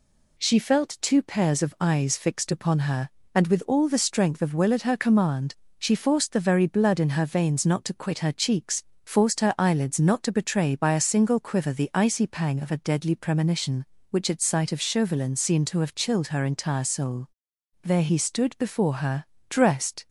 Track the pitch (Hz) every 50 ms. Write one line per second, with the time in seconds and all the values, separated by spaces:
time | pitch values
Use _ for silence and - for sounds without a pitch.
0 | _ _ _ _ _ _ _ _ - - 233 220 - - 269 285 294 - - _
1 | - - 262 277 - - - 208 185 160 147 143 165 151 - _ 180 170 160 147
2 | 139 135 - - - 170 - - - - 170 - - 165 160 151 143 143 135 127
3 | 131 - _ - - - _ 185 180 165 196 180 - - 262 285 302 294 277 247
4 | - - - 226 196 165 151 - 170 151 151 156 180 208 240 233 - 247 254 240
5 | - 233 220 208 190 160 139 131 135 139 - - - - - _ - - 220 -
6 | - 269 294 302 - - - 220 175 190 180 185 185 170 - 208 214 214 190 170
7 | 165 147 135 156 160 151 - 175 175 160 147 143 - 165 175 - _ - 180 _
8 | - 202 165 - 165 156 147 - - - 226 170 - - - - - - - -
9 | _ - - 208 214 226 - - 214 208 - - 185 185 165 147 139 135 - -
10 | 156 170 220 - - 240 190 214 190 - - 208 170 143 135 - - 156 156 156
11 | - - - 214 220 214 240 - - - - 190 151 147 135 135 143 - - 185
12 | 208 226 - - 220 - - - 165 151 139 139 147 143 160 147 _ - 151 151
13 | 156 160 165 - - - 160 156 156 165 170 - - 143 131 131 135 _ - -
14 | - _ - 185 180 - 165 - - - - 160 160 - 170 147 - - - 226
15 | 226 185 170 139 131 131 135 - - - 175 156 151 - - 170 160 151 _ -
16 | - - 240 190 151 - 147 143 139 139 139 - - 160 143 135 127 - - -
17 | 143 127 123 123 127 _ _ _ _ _ _ _ _ _ _ _ _ 175 180 175
18 | 165 151 175 151 - - - 233 247 262 - _ 254 214 - - 202 156 135 131
19 | 143 135 135 143 - _ _ - _ _ - 262 254 202 143 131 - - - -
20 | - _